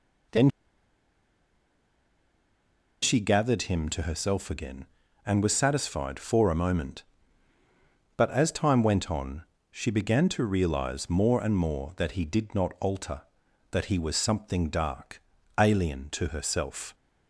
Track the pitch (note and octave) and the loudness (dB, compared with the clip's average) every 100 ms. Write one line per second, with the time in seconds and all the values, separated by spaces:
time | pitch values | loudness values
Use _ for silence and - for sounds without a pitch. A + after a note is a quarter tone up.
0 | _ _ _ - C3+ - _ _ _ _ | _ _ _ 4 4 4 _ _ _ _
1 | _ _ _ _ _ _ _ _ _ _ | _ _ _ _ _ _ _ _ _ _
2 | _ _ _ _ _ _ _ _ _ _ | _ _ _ _ _ _ _ _ _ _
3 | - C3 G2+ G2+ A#2 A2 - F2 D#2 - | 0 0 4 2 4 -2 0 -2 -2 -4
4 | D#2+ D#2+ G2+ G2 - F#2 C#2+ C2 C2+ _ | -4 -2 -2 -2 -4 -8 -8 -12 -18 _
5 | _ _ - G2+ G#2 - C#3 C#3+ - D2+ | _ _ -2 2 2 2 0 0 -4 -6
6 | C2+ C#2 - A2+ G#2 D#2+ F2+ F2 C2+ - | -6 -8 -2 2 4 2 0 0 -4 -12
7 | _ _ _ _ _ _ _ _ _ _ | _ _ _ _ _ _ _ _ _ _
8 | _ - A#2 B2 D#3+ - D3+ C3 A2 G2+ | _ 0 2 4 0 2 4 4 4 2
9 | - D2+ C2+ C#2+ - _ _ - B2+ G#2+ | 0 -6 -6 -10 -16 _ _ -6 -2 0
10 | A2 A#2 F3+ - A2+ F#2+ F2+ C#2+ C2 C#2 | 2 2 2 0 -2 2 2 0 -4 -6
11 | - E2+ A2 B2 A2 G2 E2 C#2+ C2+ - | -2 2 4 2 0 0 0 -2 -8 -4
12 | E2+ F#2+ D#2 G#2+ A2 G2+ F2+ - G2 G2 | -4 -2 -2 -2 -2 -2 -2 -2 -4 -4
13 | - D2 _ _ _ _ _ F#2 - F#2 | -8 -10 _ _ _ _ _ -4 -2 -2
14 | D#2+ - - G#2+ - F2+ D#2+ E2+ D#2 B1+ | 0 -2 -2 -2 -2 -2 -2 -2 -2 -6
15 | - - _ _ _ - G#2+ G#2 E2+ C2+ | -14 -20 _ _ _ 2 4 4 0 -4
16 | C#2 - E2+ D2 - F2 C2+ - - _ | -10 -6 -6 -4 -4 -4 -4 -8 -14 _
17 | _ _ | _ _